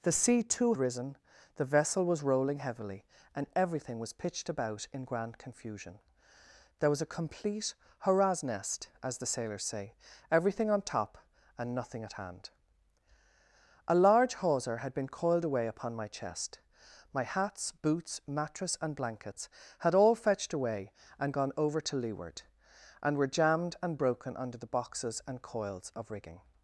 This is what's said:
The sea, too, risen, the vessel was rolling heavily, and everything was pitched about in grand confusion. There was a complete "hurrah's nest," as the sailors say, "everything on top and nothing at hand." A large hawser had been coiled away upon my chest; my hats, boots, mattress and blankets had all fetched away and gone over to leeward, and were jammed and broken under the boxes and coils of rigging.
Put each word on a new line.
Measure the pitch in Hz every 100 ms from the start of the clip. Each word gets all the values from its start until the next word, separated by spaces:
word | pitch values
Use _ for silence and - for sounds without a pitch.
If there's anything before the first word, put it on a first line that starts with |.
The | 175
sea, | - - 240
too, | 226 - 240 208
risen, | 131 123 131 139 _ - - -
the |
vessel | 131 147 151 196
was | 175 165
rolling | 139 131 135 143
heavily, | 139 113 104 95 _ _ -
and | 139 143
everything | 180 185 160 - 113
was | 113
pitched | - - - -
about | 160 113 104 -
in | 135
grand | 131 120 113 113
confusion. | - - 113 104 87 104 _ _ _ - - - _ _
There | 151
was | 147
a | 160 -
complete | 160 - - 208 - - _ _
"hurrah's | - 190 196 185
nest," | 135 104 - - - _
as | 131 123
the | -
sailors | - 113 101
say, | - 107 101 _ - - _
"everything | 165 185 190 220
on | 208
top | - 123 104 - _ _ _ -
and | 120
nothing | 123 117 117
at | 107
hand." | - 92 87 - _ _ _ _ _ _ _ _ _ _ _ _ _ -
A |
large | 170 190 226 254
hawser | - 185 135 120 117
had | 135
been | 139 135
coiled | - 170 170
away | 165 135 113
upon | - 120
my | 113 107
chest; | - 92 90 - - _ _ - - _
my | 135
hats, | 120 185 202 - -
boots, | - 156 165 - - -
mattress | 147 151 - 180 -
and | 160
blankets | 143 123 110 104 - - - - -
had | 170
all | 185 214
fetched | 226 214 196 -
away | 156 123 107 98 _ - -
and | 143
gone | 139 135 139
over | 151 151
to | - 139
leeward, | 117 95 85 - - _ _ - - -
and | 147 143
were | 135
jammed | 151 156 160 175 -
and | 175 151
broken | 131 123 131
under | 110 127 117
the | 117
boxes | 127 117 - 120 - -
and | 127
coils | - 117 101 95 -
of | - 110
rigging. | 104 82 87 _ _